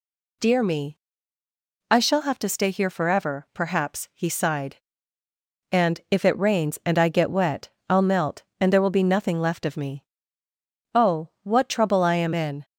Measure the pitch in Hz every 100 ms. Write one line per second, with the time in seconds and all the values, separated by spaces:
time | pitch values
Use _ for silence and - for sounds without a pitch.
0 | _ _ _ _ 226 247 208 151 143 -
1 | _ _ _ _ _ _ _ _ _ 240
2 | - 294 294 247 202 - 196 185 190 -
3 | 165 190 156 139 - - 165 175 143 -
4 | - _ 170 - 170 151 139 - _ _
5 | _ _ _ _ _ _ _ 185 170 170
6 | _ 190 190 - 202 196 151 - 180 165
7 | 170 175 165 185 175 135 - _ - 185
8 | 190 190 151 - _ _ 190 190 196 190
9 | 180 190 202 165 165 170 156 147 139 139
10 | _ _ _ _ _ _ _ _ _ 233
11 | 220 160 165 _ 196 233 262 - 214 196
12 | 175 170 170 170 156 143 -